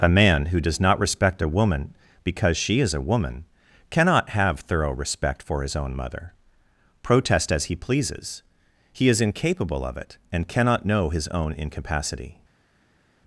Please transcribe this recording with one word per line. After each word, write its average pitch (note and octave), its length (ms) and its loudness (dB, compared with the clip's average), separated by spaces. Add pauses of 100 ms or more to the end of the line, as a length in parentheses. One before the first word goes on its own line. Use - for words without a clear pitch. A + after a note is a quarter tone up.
A F2 60 6
man F2 380 6
who F2 120 0
does D#2 200 -2
not F#2+ 200 4
respect F#2+ 440 0
a - 40 0
woman D#2 460 0 (300)
because F2 340 0
she A2 220 0
is F#2+ 160 0
a C#2+ 40 -2
woman, D2 460 -4 (460)
cannot D#3+ 380 2
have G2 320 0
thorough D#2 300 -2
respect C2+ 520 -4
for D2 180 -4
his C2+ 140 -6
own C#2 200 -4
mother, C2 380 -10 (720)
protest A#2+ 480 2
as D#2 140 0
he F2 100 -4
pleases: - 680 -6 (500)
he B2+ 180 2
is A#2 120 4
incapable G2+ 640 -2
of B1+ 120 -8
it, - 200 -16 (140)
and F2 160 -2
cannot A#2+ 400 2
know G2 240 0
his D#2 160 -4
own D#2+ 260 -4
incapacity. D2+ 880 -8 (880)